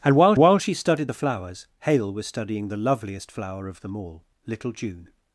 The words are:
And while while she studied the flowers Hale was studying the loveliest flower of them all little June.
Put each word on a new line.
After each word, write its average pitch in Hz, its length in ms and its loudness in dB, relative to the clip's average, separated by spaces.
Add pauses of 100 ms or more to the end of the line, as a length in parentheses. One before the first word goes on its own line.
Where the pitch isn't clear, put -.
And 139 120 6
while 185 220 8
while 180 220 8
she 185 160 -2
studied 151 360 0
the 131 60 -6
flowers 95 540 -6 (140)
Hale 117 320 0
was 104 140 -8
studying 104 420 -6
the 104 80 -6
loveliest 107 540 -4
flower 95 360 -10
of 95 140 -14
them 101 160 -10
all 85 260 -12 (240)
little 113 240 -6
June. 90 380 -10 (260)